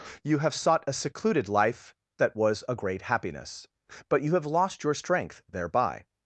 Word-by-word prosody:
You 150 +1 +2
have 150 -2 +1
sought 165 -2 +3
a 140 - -1
secluded 145 - 0
life; 105 +3 +1 0.2
that - - +2
was 110 -1 +1
a 125 - -1
great 95 -3 -5
happiness, - - -4 0.4
but - - +3
you 150 +3 0
have 180 -4 +3
lost 180 +5 +1
your 150 0 +2
strength 180 +5 -2
thereby. - - -1
145 Hz, 175 wpm, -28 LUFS, 110-165 Hz, 0.4 s, sought